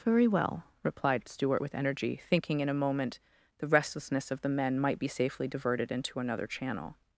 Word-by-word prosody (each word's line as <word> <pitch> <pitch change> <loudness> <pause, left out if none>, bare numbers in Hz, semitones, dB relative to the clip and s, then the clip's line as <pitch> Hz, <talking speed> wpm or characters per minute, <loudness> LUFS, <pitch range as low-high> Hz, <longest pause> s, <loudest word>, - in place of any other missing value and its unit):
Very 235 +1 +7
well," 190 -3 +1 0.2
replied 130 -5 0
Stuart 135 0 +1
with 140 0 -5
energy, 135 +1 -1
thinking 165 -4 +1
in 140 - +1
a 140 - +1
moment 140 -2 0 0.4
the 150 - -4
restlessness 150 -2 +2
of 135 +1 -4
the 140 - 0
men 135 -1 +1
might 140 0 +1
be 135 - -1
safely 130 0 -1
diverted 125 -4 -1
into 130 0 -3
another 120 -2 -2
channel. - - -5
140 Hz, 185 wpm, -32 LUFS, 130-150 Hz, 0.4 s, Very